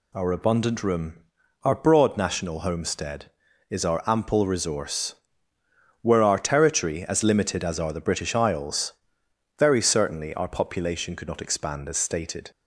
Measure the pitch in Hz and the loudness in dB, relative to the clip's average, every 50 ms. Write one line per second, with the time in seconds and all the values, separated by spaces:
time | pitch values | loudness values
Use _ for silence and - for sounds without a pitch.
0 | _ _ - 95 92 90 90 87 - 110 113 117 113 120 117 110 - 98 90 85 | _ _ -8 -4 -2 -2 -2 2 2 2 2 4 2 0 -2 0 0 0 0 0
1 | 82 80 - - _ _ _ _ _ _ _ _ - 131 131 - - 156 160 151 | -2 -6 -10 -14 _ _ _ _ _ _ _ _ 0 0 0 2 4 6 6 8
2 | 139 113 - 104 95 87 - - 98 90 80 80 82 90 87 85 82 - - - | 6 4 2 -2 -2 -2 -2 -4 -4 -6 -6 -4 -2 -2 -2 -2 -4 -6 -6 -6
3 | 78 73 73 69 - _ _ _ _ _ _ _ _ _ 107 92 - 87 82 - | -6 -8 -8 -10 -12 _ _ _ _ _ _ _ _ _ -6 -2 0 0 0 0
4 | - 110 110 110 104 - 107 107 101 95 95 87 - 85 73 71 71 - - - | 0 0 0 0 0 2 2 2 4 2 0 -2 -2 -4 -4 -6 -6 -6 -6 -6
5 | - - - _ _ _ _ _ _ _ _ _ _ _ _ _ _ _ _ _ | -6 -8 -10 _ _ _ _ _ _ _ _ _ _ _ _ _ _ _ _ _
6 | - 113 113 113 110 104 98 98 - - 139 147 160 151 147 - - 82 76 85 | 2 4 6 6 6 4 4 2 0 0 4 4 4 4 4 0 -4 -2 -6 -6
7 | 92 - 92 - - 107 104 104 95 - - 92 85 85 82 82 82 80 76 80 | -6 -4 -2 0 2 4 4 4 2 0 -2 -2 -2 -2 -2 -2 -4 -4 -4 -4
8 | - - 92 - 90 - - 117 113 110 87 73 71 73 - - - - _ _ | -2 -2 -2 -2 -2 -2 0 2 2 2 0 -2 -4 -6 -4 -6 -6 -6 _ _
9 | _ _ _ _ _ _ _ _ _ _ _ - 147 151 139 117 101 - - 113 | _ _ _ _ _ _ _ _ _ _ _ 2 4 4 4 4 2 2 2 2
10 | 104 - 80 80 78 78 80 - 92 90 - - 95 - - 95 85 85 85 - | 2 2 -2 -8 -8 -8 -6 -6 -6 -6 -2 -4 -4 -2 -2 -4 -2 -2 -4 -4
11 | - - 90 - - 78 76 - - - - - - 78 73 71 69 71 71 - | -6 -8 -8 -10 -8 -10 -8 -10 -6 -6 -6 -4 -4 -6 -6 -8 -8 -8 -4 -4
12 | - - - 85 82 - - - - - _ _ _ | -4 -2 -2 -4 -4 -6 -10 -12 -12 -14 _ _ _